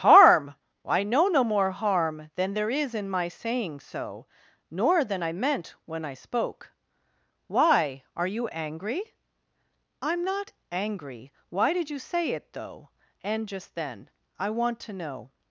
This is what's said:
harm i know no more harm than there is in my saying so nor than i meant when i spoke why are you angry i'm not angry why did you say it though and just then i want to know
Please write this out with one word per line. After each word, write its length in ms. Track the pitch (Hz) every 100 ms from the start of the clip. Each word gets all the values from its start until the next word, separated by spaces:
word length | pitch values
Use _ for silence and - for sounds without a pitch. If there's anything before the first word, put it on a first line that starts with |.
harm 540 | 196 339 302 170 143 - _ _
i 200 | 101 170
know 240 | 202 247 392
no 160 | 330
more 260 | 233 208 190
harm 640 | 185 214 185 160 156 156
than 200 | - 190
there 160 | 202 214
is 240 | 277 277
in 120 | 220 196
my 200 | 190 175
saying 540 | - - 247 190 143
so 440 | - 151 113 104 - _ _ _ _
nor 320 | 170 240 359
than 180 | 220 185
i 100 | 165
meant 440 | 170 262 262 - -
when 180 | - 160
i 100 | 156
spoke 560 | 131 - 240 175 - - _ _ _ _ _ _ _
why 560 | _ 208 330 226 151 135 _
are 100 | -
you 220 | 185 214 240
angry 680 | 165 156 160 196 302 440 _ _ _ _ _ _ _ _ _
i'm 220 | 285 349
not 300 | 359 392 403 _ _
angry 600 | 180 214 202 143 120 131 _ _
why 220 | 175 240
did 180 | 349 302
you 80 | 285
say 320 | - 349 320
it 220 | 156 _
though 360 | - 107 87 147 _ _ _
and 260 | 196 220 220
just 280 | 190 -
then 340 | - 147 107 - _ _ -
i 100 | 202
want 300 | 220 233 233
to 120 | -
know 360 | 190 160 127 123 _ _